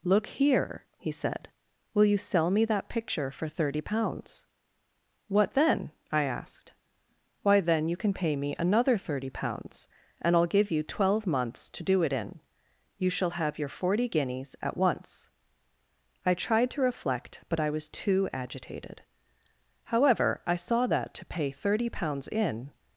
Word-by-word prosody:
"Look 195 Hz, +4 st, +3 dB
here!" 275 Hz, -1 st, +1 dB
he -, -, -4 dB
said, -, -, -4 dB, 0.4 s
"will 210 Hz, 0 st, +6 dB
you 205 Hz, 0 st, +4 dB
sell 175 Hz, -4 st, +2 dB
me 210 Hz, +4 st, +4 dB
that 215 Hz, -3 st, -1 dB
picture 170 Hz, -, -2 dB
for 155 Hz, +3 st, -6 dB
thirty 150 Hz, -1 st, -1 dB
pounds?" 220 Hz, +5 st, -3 dB, 0.8 s
"What 205 Hz, +1 st, +3 dB
then?" 290 Hz, -, +2 dB, 0.2 s
I 150 Hz, -1 st, +2 dB
asked. 130 Hz, -3 st, -7 dB, 0.7 s
"Why, 200 Hz, 0 st, +6 dB
then 165 Hz, -3 st, +2 dB
you 170 Hz, -, -1 dB
can 200 Hz, +1 st, 0 dB
pay 160 Hz, -6 st, 0 dB
me 145 Hz, +1 st, -2 dB
another 230 Hz, +8 st, +4 dB
thirty 140 Hz, -9 st, -4 dB
pounds, -, -, -7 dB, 0.3 s
and 170 Hz, 0 st, +4 dB
I'll 170 Hz, 0 st, +5 dB
give 200 Hz, +4 st, +3 dB
you 155 Hz, -2 st, 0 dB
twelve 205 Hz, +5 st, +1 dB
months 125 Hz, -8 st, -1 dB
to -, -, -8 dB
do 190 Hz, -2 st, +3 dB
it 145 Hz, -, 0 dB
in. 115 Hz, -7 st, -4 dB, 0.6 s
You 185 Hz, 0 st, +1 dB
shall 180 Hz, -1 st, +1 dB
have 160 Hz, -3 st, -2 dB
your 145 Hz, -2 st, -2 dB
forty 200 Hz, -, 0 dB
guineas 135 Hz, -, -2 dB
at -, -, -3 dB
once." -, -, -1 dB, 0.9 s
I 180 Hz, -, +4 dB
tried 225 Hz, +7 st, +2 dB
to 285 Hz, -, -3 dB
reflect, 145 Hz, -, -2 dB
but 165 Hz, -2 st, -1 dB
I 150 Hz, -1 st, +1 dB
was 155 Hz, 0 st, -4 dB
too 195 Hz, -1 st, +1 dB
agitated. 125 Hz, -1 st, -8 dB, 0.8 s
However, 245 Hz, +1 st, +3 dB
I 175 Hz, 0 st, +2 dB
saw 235 Hz, +7 st, +1 dB
that -, -, -1 dB
to -, -, -6 dB
pay 150 Hz, -5 st, -2 dB
thirty 205 Hz, +11 st, 0 dB
pounds 145 Hz, -9 st, -4 dB
in 140 Hz, -, -2 dB
180 Hz, 160 wpm, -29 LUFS, 150-210 Hz, 0.9 s, will